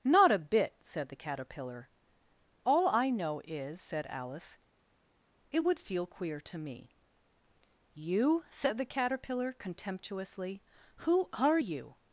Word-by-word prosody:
"Not 360 +8 +10
a 200 - +5
bit," 195 +7 +2
said 150 -6 -6
the 135 - -12
caterpillar. 130 -3 -8 0.8
"All 315 +8 +6
I 255 -5 +4
know 160 - -1
is," 155 +2 -7
said 155 -4 -5
Alice, 130 +6 -9 0.9
"it 325 +2 +2
would 360 0 +3
feel 180 -3 -3
queer 165 -5 -6
to 165 +3 -11
me." 145 -6 -10 1.0
"You!" 225 - +2
said 275 -5 +1
the 265 - -1
caterpillar 255 0 -1
contemptuously, 190 -1 -7 0.3
"who 355 +3 +3
are 300 +5 +5
you?" 320 - -3
190 Hz, 130 wpm, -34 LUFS, -, 1.0 s, Not